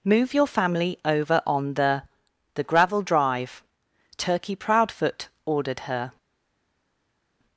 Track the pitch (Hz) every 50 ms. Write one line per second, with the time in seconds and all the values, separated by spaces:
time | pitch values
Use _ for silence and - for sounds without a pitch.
0 | _ 196 214 226 254 254 - 285 285 277 - 220 190 180 175 170 170 180 175 -
1 | - 156 151 151 151 147 165 160 - - 147 139 139 143 139 143 139 139 139 139
2 | - - _ _ _ _ _ _ _ _ _ - 143 - 160 165 180 180 208 208
3 | 190 - 175 151 139 131 127 123 127 127 - - _ _ _ _ _ _ _ _
4 | _ _ - - - 180 175 175 - - 196 - - - 214 226 226 214 - -
5 | - 147 - - - - _ _ _ 160 156 143 135 135 127 - - - 127 123
6 | 123 127 _ _ _ _ _ _ _ _ _ _ _ _ _ _ _ _ _ _
7 | _ _ _ _ _ _ _ _ _ _ _